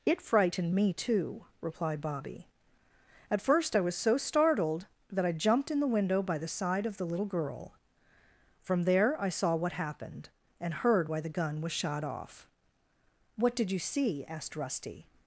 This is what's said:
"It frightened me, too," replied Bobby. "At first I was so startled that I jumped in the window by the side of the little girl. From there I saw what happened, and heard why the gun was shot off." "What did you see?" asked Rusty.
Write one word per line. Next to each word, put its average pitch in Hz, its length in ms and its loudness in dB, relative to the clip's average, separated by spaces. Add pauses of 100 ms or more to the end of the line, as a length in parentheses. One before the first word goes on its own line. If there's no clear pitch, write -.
"It 320 160 2
frightened 180 540 2
me, 196 200 2
too," 185 520 -2 (140)
replied 160 400 -4
Bobby. 143 480 -8 (840)
"At 202 120 2
first 311 340 4
I 202 40 6
was 175 160 0
so 226 200 2
startled 226 720 2 (260)
that 185 140 0
I 175 60 0
jumped 214 380 2
in 294 100 0
the 285 60 2
window 196 360 2
by 180 160 -2
the 160 100 -6
side 190 380 -2
of 208 100 -4
the 190 80 -4
little 170 220 -2
girl. 147 480 -4 (880)
From 175 220 2
there 196 360 4
I 196 80 -2
saw 175 280 0
what 165 180 -2
happened, 151 560 -8 (300)
and 170 120 -2
heard 180 380 2
why 156 120 -2
the 156 100 -6
gun 156 320 -2
was 165 100 -4
shot 151 320 -2
off." 117 440 -10 (880)
"What 240 200 2
did 202 160 0
you 185 80 0
see?" 202 460 -2
asked - 300 -10
Rusty. 135 520 -8 (180)